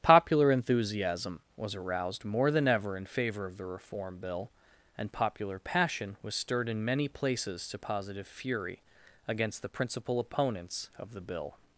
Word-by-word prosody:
Popular 160 -3 +10
enthusiasm 105 - +1
was 105 -2 -5
aroused 90 0 -3
more 115 +7 +4
than 150 -2 +4
ever 105 -5 +3
in 95 - -8
favor 105 -2 -1
of 95 0 -10
the 95 -2 -8
Reform 95 0 -8
Bill, 90 0 -6 0.5
and - - -5
popular 100 -2 -2
passion 105 - +1
was 105 - -4
stirred 120 -1 0
in 110 -1 -2
many 130 +5 +2
places 125 -10 -2
to - - -6
positive 100 -2 -5
fury - - -4 0.5
against 110 -1 -1
the - - -6
principal 125 -1 -2
opponents 115 -9 -1
of - - -12
the - - -9
Bill. - - -7
105 Hz, 160 wpm, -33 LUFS, 95-125 Hz, 0.5 s, Popular